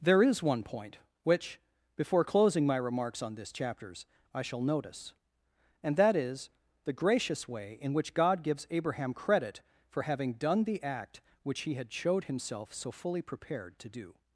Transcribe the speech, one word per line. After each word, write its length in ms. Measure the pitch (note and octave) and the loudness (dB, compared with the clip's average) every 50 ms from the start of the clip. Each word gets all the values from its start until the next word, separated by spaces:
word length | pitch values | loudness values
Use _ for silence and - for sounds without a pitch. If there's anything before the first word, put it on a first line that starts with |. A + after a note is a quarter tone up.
| D3+ | 6
There 200 | F3 F#3+ F#3+ A3+ | 8 8 8 8
is 180 | C#4 A#3 - | 6 4 2
one 220 | F3 D3+ C3 A#2 G2+ | 2 0 0 0 -2
point, 340 | - - A2+ G#2 G#2 - - _ _ _ _ | -8 -10 -10 -10 -14 -18 -20 _ _ _ _
which, 380 | _ D#3+ E3+ E3+ - - - - _ _ _ _ _ _ _ | _ 4 4 4 2 -10 -14 -16 _ _ _ _ _ _ _
before 300 | - D3+ - F#3+ F3 D#3+ | -6 -2 2 4 2 2
closing 400 | - - G3+ G#3+ G#3 D#3+ E3+ D3 | 4 6 6 6 6 6 4 2
my 120 | C#3 C3+ | 4 2
remarks 440 | C3 B2 B2 A#2+ B2 A#2+ A#2 - - | 2 0 -2 -2 -2 -4 -4 -6 -6
on 140 | B2 A2 G#2+ | -8 -8 -8
this 160 | A2 G#2 - | -10 -12 -12
chapters, 560 | - - C3+ A#2+ A2+ _ A2+ F#2+ F2 - - _ _ _ _ _ - | -8 -6 -6 -6 -6 _ -12 -14 -14 -16 -18 _ _ _ _ _ -8
I 80 | C3+ | -6
shall 200 | B2 - C3 B2 | -6 -4 -4 -2
notice, 520 | B2 C#3+ D#3 D3 A2+ F#2 - - - - _ _ _ _ _ _ _ _ _ _ _ _ _ _ - | 0 0 0 0 -2 -6 -14 -16 -16 -16 _ _ _ _ _ _ _ _ _ _ _ _ _ _ -2
and 120 | D3+ D3 | 0 4
that 200 | E3 G3 A3 G#3+ | 6 6 6 6
is, 340 | E3 B2+ B2 C3 C3+ - - _ _ _ _ _ _ _ | 4 0 -2 -6 -8 -12 -16 _ _ _ _ _ _ _
the 80 | D#3+ C3+ | -6 -4
gracious 540 | - D#3+ F#3+ A#3 B3 - - D#3 - - | 0 2 4 4 4 2 -2 -4 -6 -6
way 300 | - A#2+ A2 G2+ G2+ A2 - | -8 -8 -10 -10 -12 -12 -6
in 140 | C#3+ C#3 C#3 | -4 0 0
which 220 | D#3 D3+ - _ | 0 0 0 _
God 260 | - E3 F3+ G3 F3+ | 2 4 4 2 0
gives 240 | D3+ D#3 D3 C#3+ - _ | 0 -2 -2 -2 -4 _
Abraham 420 | E3+ E3 D#3+ D#3+ - - C#3 B2+ B2 | -4 -2 -2 -2 -4 -4 -4 -4 -4
credit 480 | - - - G#3 F3+ C3 G#2 - - _ _ _ _ _ _ | -4 2 2 4 4 2 -2 -10 -14 _ _ _ _ _ _
for 120 | - D3 - | -4 -4 -2
having 300 | D#3 D3 C3 C#3 B2+ A#2 | -2 -2 0 -2 -4 -2
done 300 | A2+ D3 D3+ F3 A3 A3 | -2 0 2 2 2 2
the 180 | A3 G#3+ F3 | 0 -2 -4
act 400 | - C#3 C3+ A#2+ G2+ _ - - _ _ _ _ _ | -4 -6 -6 -6 -8 _ -16 -20 _ _ _ _ _
which 180 | C#3 C3 - | -6 -6 -4
he 140 | - D#3+ A#2+ | -4 -4 -6
had 180 | B2+ B2+ A2+ - | -6 -6 -10 -10
showed 300 | - - E3+ F#3 F#3+ F#3 | -2 0 0 0 0 -2
himself 500 | - C3+ B2 - - B2 G#2 G#2+ - - | -4 -6 -6 -6 -6 -8 -8 -10 -10 -12
so 180 | - - C3 | -10 -10 -10
fully 300 | - - - F3 F3 F3 | -10 -8 -6 -4 -4 -4
prepared 560 | D#3+ - C#3 - - - D#3+ A#2+ F#2+ F2 F2 | -6 -8 -12 -12 -8 -10 -8 -8 -8 -12 -16
to 120 | _ - - | _ -16 -14
do. 260 | G#2+ A#2+ G2+ E2+ - _ _ _ _ | -12 -12 -14 -14 -18 _ _ _ _